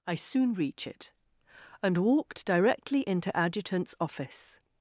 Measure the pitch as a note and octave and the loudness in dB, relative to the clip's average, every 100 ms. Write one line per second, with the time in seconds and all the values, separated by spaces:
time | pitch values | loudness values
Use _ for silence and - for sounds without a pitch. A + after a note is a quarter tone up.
0 | - E3 - C4 B3+ G3 C#3+ - C3+ - | -4 -4 0 2 2 2 -2 -2 -10 -10
1 | - _ _ _ _ - - - G3 F3 | -16 _ _ _ _ -20 -20 -2 0 2
2 | G#3 C#4+ - - - F3 G3+ - - C#4 | 4 4 2 -6 0 4 4 2 0 -2
3 | - F#3 F#3+ - F3 G#3 F#3+ F3+ F3 - | 2 0 0 0 0 -2 -2 -2 -4 -4
4 | D#3 - C3 - - - _ _ | -6 -4 -10 -12 -18 -20 _ _